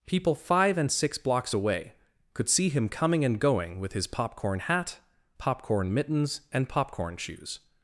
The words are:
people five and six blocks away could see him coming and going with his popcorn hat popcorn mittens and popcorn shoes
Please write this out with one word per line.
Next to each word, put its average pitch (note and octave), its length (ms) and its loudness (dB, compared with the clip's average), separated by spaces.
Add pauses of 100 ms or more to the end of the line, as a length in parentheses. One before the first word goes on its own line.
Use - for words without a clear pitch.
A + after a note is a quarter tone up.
people F3+ 300 2
five F#3 420 4
and C#3+ 140 2
six - 260 0
blocks B2 380 0
away G2 400 0 (400)
could A#2+ 140 0
see F#3 200 4
him C3+ 200 2
coming D#3+ 360 2
and A2+ 160 2
going F#2 400 0
with F#2+ 120 -6
his F#2+ 140 -2
popcorn G2+ 540 -4
hat F3 400 -4 (380)
popcorn G2+ 540 0
mittens D3 500 0 (100)
and C3 160 0
popcorn F2 480 -2
shoes D#2 440 -10 (240)